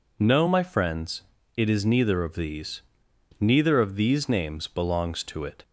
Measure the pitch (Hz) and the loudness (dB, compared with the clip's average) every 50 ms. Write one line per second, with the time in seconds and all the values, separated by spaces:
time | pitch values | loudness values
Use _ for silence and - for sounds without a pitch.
0 | _ _ _ _ 107 113 127 147 165 170 185 185 175 180 - 110 90 85 80 80 | _ _ _ _ 4 4 4 4 4 4 2 0 0 0 0 0 0 0 -2 -4
1 | 82 - - - _ _ _ _ _ _ _ - 113 107 107 104 98 110 120 127 | -6 -8 -10 -14 _ _ _ _ _ _ _ -2 0 0 0 0 2 2 2 2
2 | 123 107 95 90 85 80 - 87 85 76 76 76 76 - - - _ _ _ _ | 2 2 0 0 -2 -4 -6 -6 -6 -6 -8 -10 -10 -12 -14 -14 _ _ _ _
3 | _ _ _ _ _ _ - _ 104 107 123 147 151 160 151 127 110 98 98 101 | _ _ _ _ _ _ -6 _ 2 2 4 4 4 4 4 2 2 0 0 0
4 | 107 117 139 147 143 - 123 95 82 76 78 82 - - _ 87 87 87 87 87 | 0 0 0 0 0 0 -2 -2 -2 -4 -8 -10 -12 -8 _ -4 -2 0 0 -2
5 | 85 85 80 - - - - 80 73 71 - - - _ | -2 -4 -6 -8 -10 -10 -8 -8 -8 -8 -10 -16 -20 _